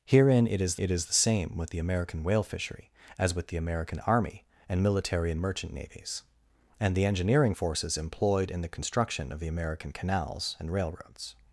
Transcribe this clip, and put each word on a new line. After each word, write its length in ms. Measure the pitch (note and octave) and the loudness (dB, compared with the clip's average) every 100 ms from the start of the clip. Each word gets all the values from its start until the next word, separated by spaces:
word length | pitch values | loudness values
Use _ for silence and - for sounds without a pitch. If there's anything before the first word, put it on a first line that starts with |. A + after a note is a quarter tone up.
Herein 420 | - C3+ C3+ B2+ A#2 | 8 8 8 6 6
it 140 | G2 | 2
is 140 | F#2 - | 0 0
it 140 | G2 | 0
is 140 | F2+ | 0
the 80 | - | 2
same 440 | - A#2 A2 D#2+ E2+ | 2 2 2 0 -6
with 140 | E2 | -6
the 80 | F2 | -4
American 440 | E2+ F2+ F2 E2 | -2 -2 -2 -4
whale 200 | D#2+ G#2+ | 0 0
fishery 480 | G2+ - - - - _ - - | 0 -6 -8 -12 -18 _ -18 -2
as 160 | F#2 | 0
with 140 | F2 - | 0 -4
the 80 | E2 | -4
American 420 | E2 E2+ E2 D#2+ | -2 -4 -4 -4
army 440 | - A#2 F#2+ - _ _ - | 2 2 0 -8 _ _ -4
and 120 | F#2 | 2
military 500 | G2+ G2 - F2+ E2+ | 2 2 0 -2 0
and 100 | D#2+ | -2
merchant 320 | F#2+ F#2+ E2 | -2 -4 -8
navies, 500 | D2 - - - - _ _ _ _ _ _ | -10 -12 -14 -12 -12 _ _ _ _ _ _
and 160 | G#2 | 0
the 100 | F#2 | 4
engineering 480 | G2 F#2+ F#2 C#3 B2+ | 2 2 4 4 4
forces 460 | F#2 F2 D#2 E2+ D#2 | 2 -2 -2 -4 -4
employed 540 | E2 - G#2 G2 F#2 | -6 0 2 2 0
in 100 | F2 | -4
the 80 | E2+ | -6
construction 640 | - - - A2 - C#2 | -6 -4 -2 -2 -4 -8
of 60 | D2+ | -6
the 80 | D#2+ | -4
American 440 | E2+ D#2+ D#2 D2 | -4 -4 -6 -8
Canals 640 | - F2+ F#2+ D2+ B1+ - - | -6 -2 0 -2 -6 -8 -6
and 120 | D#2+ | -4
Railroads. 640 | F#2+ E2 E2+ - - - - _ | -2 -4 -6 -16 -16 -16 -16 _